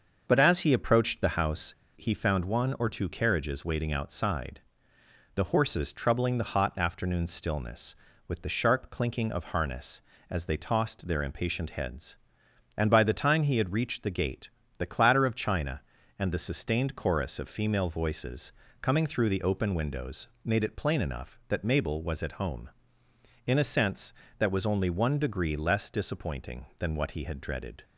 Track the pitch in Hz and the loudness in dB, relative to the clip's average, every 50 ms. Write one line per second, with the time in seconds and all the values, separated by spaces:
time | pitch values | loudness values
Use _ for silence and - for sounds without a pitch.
0 | _ _ _ _ _ - 123 131 139 165 180 - - 160 131 107 - - 113 117 | _ _ _ _ _ 2 4 6 8 6 6 6 6 4 4 4 4 6 6 6
1 | 110 - - - - 80 - 87 82 78 78 - - - - _ _ _ _ - | 6 2 -2 0 0 0 2 2 0 0 0 0 -2 -4 -6 _ _ _ _ -6
2 | - 113 104 - - 107 98 92 87 92 107 117 123 131 135 - 120 110 - - | -2 -2 -2 2 2 2 2 2 0 0 0 0 0 -2 -2 -2 -2 -2 0 -2
3 | 101 87 - - 117 117 98 78 69 78 69 69 - 82 80 78 78 78 73 71 | -4 -4 -2 0 2 2 2 2 0 -2 -6 -4 -2 -2 0 0 0 0 -2 -2
4 | 73 - - - - 104 87 69 - - - - _ _ _ _ _ _ _ _ | -4 -4 -4 -2 0 0 -2 -2 -4 -8 -12 -16 _ _ _ _ _ _ _ _
5 | _ - - - _ _ _ 98 95 - - 147 143 - - 82 71 - - - | _ -20 -20 -20 _ _ _ -2 0 2 4 2 2 2 2 -2 -2 -2 -4 -2
6 | - 120 117 123 123 127 123 120 110 - - 98 98 - - 95 90 85 - - | 0 0 2 2 2 0 0 0 -2 0 2 2 2 2 2 0 0 0 0 -2
7 | 92 92 90 87 85 85 - - - 82 76 73 62 57 58 - - - - - | -2 0 0 0 0 -2 -4 -4 -2 -2 -2 -2 -4 -8 -8 -8 -8 -10 -10 -12
8 | - - _ _ _ - 71 - - - - - - 117 123 131 - - - - | -20 -20 _ _ _ -8 -8 -6 -4 -6 -4 0 2 2 2 2 -2 -12 -6 -4
9 | 123 120 113 - 113 110 - 87 - - - 85 78 71 64 62 - - - - | -4 -2 -2 -2 -4 -2 -2 -4 -6 -2 -2 -2 0 0 -4 -6 -4 -6 -6 -6
10 | _ _ - - _ _ - 85 82 - 80 78 - - 117 110 113 110 - - | _ _ -20 -20 _ _ -4 -4 -2 -2 -2 -4 0 0 0 0 0 -2 -6 -10
11 | - 87 85 73 71 69 - - 90 85 - - 85 76 - - 67 62 58 - | -4 -2 -2 0 0 -4 -4 -4 -4 -4 -2 -4 -6 -6 -4 -6 -6 -6 -6 -10
12 | - - - _ _ _ _ _ _ _ _ _ _ _ - - 107 107 107 110 | -10 -12 -12 _ _ _ _ _ _ _ _ _ _ _ -4 0 2 6 6 6
13 | 110 101 104 - - 147 151 160 151 143 135 113 107 87 92 113 123 - - - | 6 6 2 2 2 2 2 2 2 2 2 2 0 0 0 -2 -2 -2 -4 -4
14 | - 104 87 - 82 67 65 - - - _ _ _ _ _ - 87 - - - | -4 -4 -2 0 -2 -2 -2 -8 -16 -20 _ _ _ _ _ -8 -6 -6 2 4
15 | 113 120 131 135 135 131 - - - - 98 85 71 67 65 69 - _ _ _ | 6 6 6 6 4 2 0 -2 0 0 0 0 0 -4 -6 -10 -14 _ _ _
16 | _ _ _ - 98 92 82 87 - - - - - - 113 120 131 135 - - | _ _ _ -2 -2 0 0 0 -2 0 -2 -2 0 0 0 2 0 -2 -4 0
17 | - 101 85 76 67 - - - 73 - - - 107 107 107 101 92 87 82 82 | 2 2 2 2 0 0 -2 -4 -6 -6 -4 -2 0 0 2 2 0 0 0 0
18 | 82 80 80 - - 62 62 - - - - - - - - _ - 127 139 156 | 0 0 -2 -2 -6 -6 -8 -8 -8 -10 -12 -16 -20 -20 -20 _ -2 0 2 2
19 | 160 147 - - 117 107 98 95 87 92 98 - 113 101 92 82 78 73 65 62 | 0 0 0 0 2 2 2 2 2 0 0 2 0 0 0 0 -2 -2 -4 -6
20 | 64 65 73 - - - _ _ _ 120 110 110 104 107 - - - 147 165 147 | -6 -6 -8 -8 -10 -12 _ _ _ 0 2 2 2 0 -4 -2 -2 0 0 0
21 | 92 69 60 60 65 - - - _ _ 104 - - 110 131 147 101 80 76 78 | 0 -2 -4 -6 -8 -12 -18 -20 _ _ -4 -2 0 2 2 2 2 0 -4 -2
22 | 82 85 80 - 82 80 - - 98 87 67 57 58 65 - _ _ _ _ _ | -2 -4 -4 -2 -4 -6 -4 -4 -4 -4 -4 -6 -10 -14 -18 _ _ _ _ _
23 | _ _ _ _ - - - _ _ - 127 143 147 - - 143 113 98 - - | _ _ _ _ -20 -20 -20 _ _ 2 2 2 2 2 2 2 2 0 0 -2
24 | - - - - - - - - 110 95 95 95 92 107 107 98 95 90 85 90 | -6 -6 -6 -12 -20 -20 -2 0 0 2 2 2 2 2 2 2 2 0 2 2
25 | 113 127 143 143 147 123 101 95 87 78 76 73 78 85 98 101 - - - 107 | 0 0 2 0 -2 -2 -2 -2 0 0 0 0 2 0 0 0 -2 -4 -4 -4
26 | 95 - 98 - - 85 71 67 - - 62 62 65 - - _ 90 82 80 76 | -4 -4 -6 -6 -6 -6 -6 -6 -8 -10 -10 -10 -12 -16 -8 _ -4 -2 0 -2
27 | 76 - - 80 69 69 76 67 - - 69 64 60 57 57 - - _ _ | -2 -2 -4 -6 -6 -6 -6 -6 -6 -6 -6 -6 -6 -10 -12 -14 -20 _ _